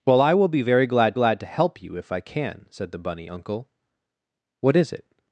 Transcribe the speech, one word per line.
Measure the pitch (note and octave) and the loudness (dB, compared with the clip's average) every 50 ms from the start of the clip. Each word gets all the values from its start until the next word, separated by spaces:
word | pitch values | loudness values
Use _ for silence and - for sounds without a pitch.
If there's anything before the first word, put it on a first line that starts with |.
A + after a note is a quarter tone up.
| _ | _
"Well, | C3+ B2+ B2+ | 4 4 6
I | C3+ D3+ F3 | 6 4 4
will | G3 G3 | 2 2
be | F3+ D#3+ D3 A#2 | 2 0 -2 0
very | A#2+ B2 B2+ C3 | 2 2 2 2
glad | A#2+ B2 A#2+ A2+ A2 | 2 2 2 2 2
glad | G#2 B2 A#2+ A2+ A2 G2+ | 2 0 0 0 0 -2
to | G#2 | -8
help | - - - E3+ F3 _ - F#2 | -10 -2 0 0 0 _ -8 -16
you | F2 F2 | -12 -12
if | F2 - _ | -12 -8 _
I | F#2 F#2 | -8 -8
can," | - - - D3+ D3 A2 F2 E2+ - _ | -8 -8 -8 -8 -8 -8 -10 -14 -20 _
said | - - G2+ F2 | -12 -12 -10 -10
the | F2 | -10
bunny | E2+ E2+ F2+ E2+ E2 E2+ | -10 -8 -10 -10 -10 -12
uncle. | E2+ F2+ F2+ - - G#2 A2 C3+ _ _ _ _ _ _ _ _ _ _ _ _ _ _ _ _ _ _ _ | -14 -14 -14 -8 -8 -8 -8 -10 _ _ _ _ _ _ _ _ _ _ _ _ _ _ _ _ _ _ _
"What | - C3+ C#3 | 0 2 4
is | F3 E3 - | 4 2 0
it?" | - - _ _ _ _ _ _ | -6 -14 _ _ _ _ _ _